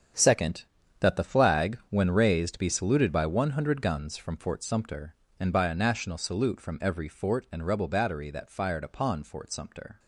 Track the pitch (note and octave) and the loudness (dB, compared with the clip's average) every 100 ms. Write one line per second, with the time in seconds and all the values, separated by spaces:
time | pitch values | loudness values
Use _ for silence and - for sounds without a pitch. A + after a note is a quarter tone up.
0 | _ - - A#2 E2 - - _ _ _ | _ 4 4 6 0 -4 -14 _ _ _
1 | G2 - F2+ C3 A#2+ D#2 F2 B2 _ G2+ | 2 2 0 4 6 6 0 -4 _ 2
2 | F2+ F2+ A2+ E2+ E2+ - F2+ - F#2 C#3+ | 4 4 4 4 0 -2 -2 -2 0 2
3 | A#2 D#2+ D#2 F#2+ D3 C#3 D3 C#3+ G2+ D2+ | 4 2 0 0 0 -2 -2 0 0 -2
4 | D2+ - - E2 - - - A2+ A2 D2 | -6 -10 -8 -6 -4 -6 -2 -4 -4 -10
5 | D2+ _ _ _ F#2+ F#2+ F2+ E2 A2+ A2+ | -10 _ _ _ 0 2 2 2 0 0
6 | - D#2+ - F#2 B2+ - - D#2 F#2+ F2 | -6 -8 -4 -2 -2 -2 -8 -4 -2 -2
7 | D2+ - G2 A#2+ - E2 E2 G#2 E2+ F#2+ | -8 -4 -2 -2 -4 -6 -2 -2 0 0
8 | A2+ D#2 D2 D2 C2+ - F#2 E2 D2 - | 0 -4 -8 -10 -10 -6 -4 -4 -6 -4
9 | C3+ D#2+ D2+ - - - D2 - - - | -4 -4 -8 -12 -10 -10 -10 -14 -16 -18